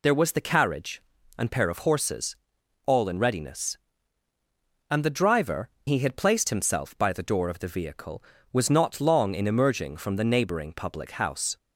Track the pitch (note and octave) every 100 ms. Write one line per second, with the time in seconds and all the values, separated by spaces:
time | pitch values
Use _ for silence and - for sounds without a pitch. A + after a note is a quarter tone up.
0 | D3 C#3+ E3 D3+ - E3 A2+ D2 - -
1 | _ _ _ - A#2 - F#2 F2 - D3+
2 | - A#1 - - _ _ _ _ - B2+
3 | G2 F2+ A#2+ F#2+ C#2 C#2 - - _ _
4 | _ _ _ _ _ _ _ _ _ D3
5 | D3+ C#3 F#3+ A#3 C3 D2 A2 _ - C#3
6 | C3 - G3 A3+ - G#2+ - D#2 C#2+ -
7 | G2+ F2+ F2+ G2+ F2 E2+ F2+ F#2 D#2 -
8 | - - - _ _ B2+ B2 D3+ E3 -
9 | D3 D#3+ G2+ F#2+ G#2 A2 C3+ - C#2 D2+
10 | G#2 G2 A2+ B2 G2+ E2 D2+ - F2 D#2+
11 | C#2+ - F#2 C#2 - - _